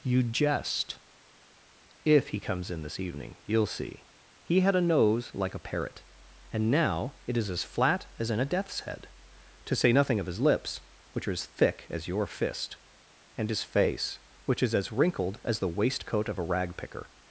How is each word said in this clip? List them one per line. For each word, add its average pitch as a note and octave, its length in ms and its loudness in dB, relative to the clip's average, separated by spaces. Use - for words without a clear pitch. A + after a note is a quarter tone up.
"You B2+ 220 4
jest." - 720 -2
"If D3+ 240 6
he G#2+ 100 -4
comes F2+ 320 -4
in E2 100 -6
this D2+ 180 -8
evening, C#2+ 460 -6
you'll A2 220 4
see. - 400 -8
He F3+ 200 2
had F#3 140 4
a F3+ 60 4
nose B2 540 4
like F#2+ 180 -2
a F#2 60 -6
parrot, - 440 -6
and A2 200 2
now B2 460 0
it A#2+ 100 0
is G#2 140 -2
as F2 120 -4
flat C#3+ 440 0
as A2+ 140 -2
in A2 80 2
a C3 60 2
death's F3 360 -4
head; - 280 -12
to - 100 0
say B2 180 4
nothing B2+ 260 4
of F2 60 -2
his F2 140 -6
lips, C3 420 0
which - 160 -4
are F#2 100 -2
as - 80 -8
thick - 420 0
as E2 200 -6
your F#2+ 180 -2
fist, - 520 -6
and G#2+ 100 -2
his G#2+ 160 -4
face, - 540 0
which - 180 2
is A2+ 100 0
as G2+ 180 0
wrinkled G#2+ 520 0
as - 160 -2
the F#2 100 0
waistcoat G#2+ 600 0
of F#2 100 -4
a F2+ 40 -2
rag F2 340 -2
picker." - 340 -10